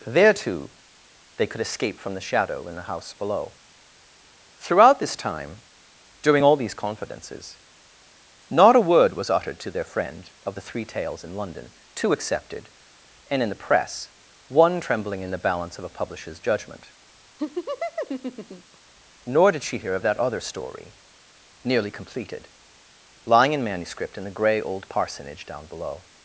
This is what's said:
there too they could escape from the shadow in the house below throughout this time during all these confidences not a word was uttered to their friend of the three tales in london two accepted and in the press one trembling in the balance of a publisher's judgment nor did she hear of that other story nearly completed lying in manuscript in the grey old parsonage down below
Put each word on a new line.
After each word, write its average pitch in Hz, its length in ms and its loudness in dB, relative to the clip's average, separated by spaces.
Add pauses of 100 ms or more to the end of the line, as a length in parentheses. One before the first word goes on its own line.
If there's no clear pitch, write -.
there 180 280 6
too 90 380 -4 (680)
they 107 120 0
could 110 140 -8
escape 104 380 -4
from 98 140 -8
the 92 80 -8
shadow 82 480 -2
in 87 60 -12
the 90 120 -12
house 85 260 -10
below 101 400 -6 (1040)
throughout 254 420 6
this - 180 -6
time 78 400 -8 (640)
during 143 220 6
all 143 140 8
these 120 180 -4
confidences - 840 -10 (920)
not 190 260 8
a 208 120 6
word 127 260 6
was 87 160 -6
uttered 78 300 -2
to - 100 -10
their 85 140 -4
friend 85 480 -8 (120)
of 101 120 -6
the 98 80 -12
three 113 240 -8
tales 80 380 -8
in 85 120 -12
london 76 360 -10 (220)
two 214 180 0
accepted - 580 -4 (580)
and 135 140 0
in 113 60 0
the 98 160 -8
press - 460 0 (400)
one 165 320 4
trembling 101 400 -2
in 92 100 -6
the 92 140 -6
balance 87 320 -2
of 90 80 -10
a - 100 -12
publisher's 85 460 -10
judgment - 500 -4 (2250)
nor 165 240 6
did 151 140 -6
she 120 140 -6
hear 98 160 -4
of 92 80 -2
that 107 180 0
other 113 180 0
story - 560 -12 (680)
nearly 117 260 0
completed - 560 -12 (800)
lying 120 280 6
in 139 120 -2
manuscript 90 520 -6
in 101 60 -10
the 95 160 -10
grey 107 240 2
old 95 260 -8
parsonage 73 560 -6
down 78 220 -12
below 80 380 -10 (200)